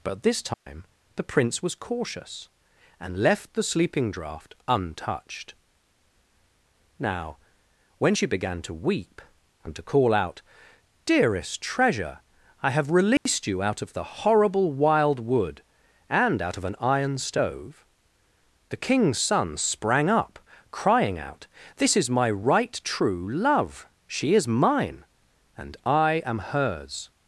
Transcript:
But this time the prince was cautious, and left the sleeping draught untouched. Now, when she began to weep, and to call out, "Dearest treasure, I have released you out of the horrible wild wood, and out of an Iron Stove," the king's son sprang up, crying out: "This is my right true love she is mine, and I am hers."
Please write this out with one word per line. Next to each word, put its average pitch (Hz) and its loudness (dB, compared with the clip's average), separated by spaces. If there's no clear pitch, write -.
But 98 -8
this 233 2
time - -12
the 185 -6
prince - 0
was 175 -6
cautious, - -10
and 90 -8
left 147 0
the 220 -2
sleeping 160 0
draught 78 -12
untouched. - -4
Now, 90 -4
when 190 2
she 202 0
began 92 -4
to 85 -10
weep, 104 -4
and 78 -10
to - -14
call 127 4
out, 95 0
"Dearest 131 0
treasure, 113 0
I 135 2
have 143 0
released 196 2
you 92 -2
out 104 -2
of - -10
the 87 -6
horrible 202 4
wild 147 4
wood, 110 0
and 175 2
out 87 -4
of 92 -8
an 95 -4
Iron 139 0
Stove," 101 -4
the - -6
king's 233 2
son 98 0
sprang 135 0
up, - -2
crying 190 2
out: 69 -14
"This 269 2
is 139 2
my 123 2
right 135 2
true 95 -2
love 175 0
she - -2
is 190 4
mine, 131 2
and 71 -12
I 156 2
am 113 -4
hers." 95 -4